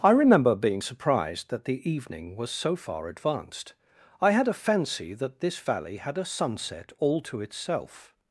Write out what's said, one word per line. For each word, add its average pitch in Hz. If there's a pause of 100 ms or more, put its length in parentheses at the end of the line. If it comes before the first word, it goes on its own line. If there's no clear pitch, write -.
I 190
remember 214
being 101
surprised 95
that 117
the 131
evening 95
was 120
so 175
far 82
advanced; - (480)
I 202
had 247
a 202
fancy 143
that 131
this 175
valley 95
had 143
a 185
sunset 110
all 147
to 113
itself. - (180)